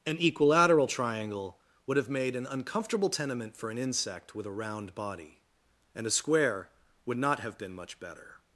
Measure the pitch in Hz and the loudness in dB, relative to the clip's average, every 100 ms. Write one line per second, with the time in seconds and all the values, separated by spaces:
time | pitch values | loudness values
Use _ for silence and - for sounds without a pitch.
0 | - 165 170 - 147 160 175 160 131 - | -4 2 2 6 6 8 8 8 6 2
1 | 120 110 107 101 95 - _ _ - 135 | 0 0 -4 -4 -6 -12 _ _ 0 0
2 | 120 135 131 123 131 135 127 220 220 226 | 0 -2 -2 -2 -4 -6 -4 -4 -2 0
3 | 196 - 143 123 110 - 113 117 131 120 | 0 0 -4 -4 -6 -8 -8 -4 -2 -2
4 | 107 90 - 107 104 98 110 107 101 101 | -4 -8 -12 -10 -8 -6 -6 -6 -8 -8
5 | 104 92 78 _ _ _ _ _ _ - | -6 -8 -14 _ _ _ _ _ _ -8
6 | 113 - - 156 135 98 - _ _ _ | -2 -2 2 2 2 0 -10 _ _ _
7 | - 123 143 143 113 98 95 92 87 - | -6 0 0 0 -4 -10 -12 -12 -14 -14
8 | 90 82 - - _ | -16 -16 -20 -20 _